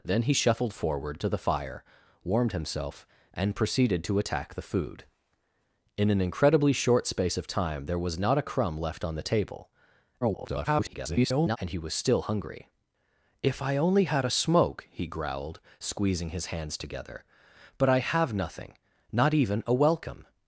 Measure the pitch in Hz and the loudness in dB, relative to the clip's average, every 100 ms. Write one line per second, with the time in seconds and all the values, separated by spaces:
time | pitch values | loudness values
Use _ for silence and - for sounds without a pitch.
0 | - 104 120 139 120 113 120 - 82 73 | 2 0 2 2 2 2 0 0 -2 0
1 | 73 73 101 98 - 76 69 64 _ - | -4 -2 -2 0 0 0 -2 -10 _ -20
2 | _ _ 85 110 120 90 80 - 71 - | _ _ -2 2 2 0 -2 -4 -4 -8
3 | - _ _ 85 98 101 107 - 123 87 | -20 _ _ -2 -2 0 0 2 2 2
4 | - 101 - 69 - - - 98 65 50 | 0 0 0 -4 -4 -10 -2 -2 -2 -10
5 | - _ _ _ _ _ _ _ _ - | -20 _ _ _ _ _ _ _ _ 0
6 | 104 98 92 - 143 156 143 131 - 120 | 2 4 0 4 4 6 4 2 4 2
7 | - - 92 - - - 85 73 73 87 | 2 -2 0 -2 -4 -2 -2 -4 -4 -2
8 | 90 85 101 143 - - 98 78 80 - | -2 -2 0 0 0 -2 -2 -2 -4 -4
9 | 85 78 - 110 95 50 - _ _ _ | -4 -6 -2 -2 0 -8 -16 _ _ _
10 | _ _ 240 - - 82 - 151 - - | _ _ -2 -2 -4 -4 0 0 -2 -6
11 | - 90 127 131 170 123 95 90 80 - | -4 0 2 2 0 -2 -4 -6 -4 -2
12 | - 107 - 107 85 - - _ _ _ | 2 0 0 -4 -4 -12 -18 _ _ _
13 | _ _ _ _ 131 - 135 139 170 196 | _ _ _ _ -2 -2 -2 2 4 4
14 | 175 147 123 - - 170 98 - - - | 4 2 2 0 4 4 4 -2 -14 -8
15 | 85 - 73 67 73 82 _ _ - - | -6 -4 -4 -4 -6 -10 _ _ -6 0
16 | 101 87 82 85 - 85 78 - 71 67 | 0 2 -2 -6 -4 -6 -6 -8 -8 -10
17 | - - _ _ - - - _ 127 131 | -10 -14 _ _ -20 -20 -20 _ 4 4
18 | - 165 156 104 85 - - - _ _ | 2 0 0 0 -2 -6 -14 -18 _ _
19 | _ 104 143 156 110 104 113 127 147 165 | _ 0 4 4 4 2 2 4 4 2
20 | - 85 - _ | -4 -12 -18 _